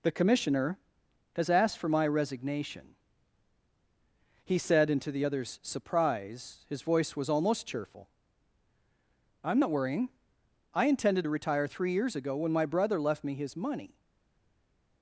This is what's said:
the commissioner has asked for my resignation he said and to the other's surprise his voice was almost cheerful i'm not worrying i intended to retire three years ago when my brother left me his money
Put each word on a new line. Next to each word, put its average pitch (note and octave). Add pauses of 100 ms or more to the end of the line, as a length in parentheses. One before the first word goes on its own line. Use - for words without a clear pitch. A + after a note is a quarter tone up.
the E3
commissioner E3+ (560)
has E3+
asked F#3+
for E3
my D#3
resignation C#3+ (1500)
he F#3
said D#3
and C#3+
to D3+
the C#3
other's C#3
surprise B2
his C#3
voice E3
was C#3
almost E3+
cheerful G2+ (1300)
i'm G3
not C4+
worrying D3 (640)
i G3
intended G3+
to D#3
retire D3
three F3+
years G#3+
ago C3+
when D#3+
my D#3+
brother F3+
left D3
me C#3
his C#3
money F3 (1040)